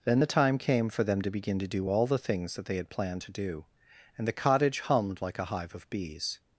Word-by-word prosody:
Then 120 0 +5
the 150 +3 +6
time 140 -3 +5
came 120 -4 +2
for 115 +1 +1
them 100 -2 +1
to 100 0 -2
begin 100 -1 -2
to 95 - -3
do 95 0 -2
all 105 +5 +3
the 135 0 +2
things 90 -9 -3
that - - -9
they 95 - -2
had 90 -2 -6
planned 90 -3 -4
to - - -11
do, 90 -7 -6 0.5
and 115 - -4
the 115 - +1
cottage 135 0 +4
hummed 100 -5 +1
like 90 -1 -5
a 95 - -1
hive 85 -1 -6
of 90 - -14
bees. 90 -7 -5
100 Hz, 255 wpm, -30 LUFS, 95-120 Hz, 0.5 s, the